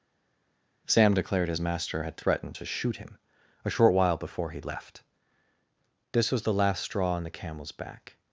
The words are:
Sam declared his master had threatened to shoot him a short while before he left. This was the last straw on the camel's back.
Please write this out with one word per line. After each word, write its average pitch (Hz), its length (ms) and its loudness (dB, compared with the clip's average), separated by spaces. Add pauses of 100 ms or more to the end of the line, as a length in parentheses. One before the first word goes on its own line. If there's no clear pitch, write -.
(880)
Sam 107 280 6
declared 92 340 0
his 82 120 -2
master 85 440 -2
had 80 140 -8
threatened - 380 -2
to - 100 -10
shoot - 320 -4
him - 200 -16 (460)
a 104 60 -2
short 107 240 6
while 90 240 4
before 85 340 -6
he 76 100 -8
left. - 420 -12 (1080)
This 117 180 2
was 120 120 0
the 107 120 0
last 98 280 2
straw 92 320 -2
on 87 100 -2
the 82 60 -6
camel's 78 440 -10
back. - 420 -12 (180)